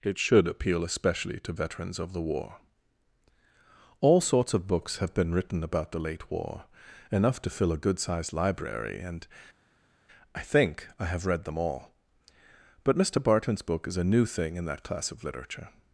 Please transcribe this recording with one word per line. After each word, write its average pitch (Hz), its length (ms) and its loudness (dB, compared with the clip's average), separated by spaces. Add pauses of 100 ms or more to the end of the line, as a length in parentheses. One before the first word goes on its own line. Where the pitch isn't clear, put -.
"It 98 140 -2
Should 101 300 6
Appeal 85 360 0
Especially - 580 -2
to - 120 -8
Veterans 87 460 -6
of 87 120 -6
the 92 100 -4
War." 76 360 -4 (1400)
All 160 200 8
sorts 127 360 2
of 92 100 2
books 92 320 -2
have 92 160 -2
been 85 180 2
written 87 320 0
about 80 280 -2
the 82 80 -6
late 80 320 -6
war, 82 340 -6 (460)
enough 110 300 2
to - 80 -4
fill 87 220 0
a 80 60 -2
good 95 220 0
sized 82 320 -4
library 57 680 -4
and, 85 300 -10 (1040)
I - 80 -8
think, 120 460 0 (120)
I 107 60 -4
have 87 220 -2
read 87 180 0
them 78 140 -6
all, 78 340 -6 (920)
but 135 140 2
Mister 180 240 2
Barton's 110 440 2
book - 260 -4
is 90 80 -4
a 87 80 2
new 113 200 6
thing 85 300 -2
in 87 120 -6
that 71 180 -8
class - 260 -6
of - 140 -16
literature. 69 460 -10 (220)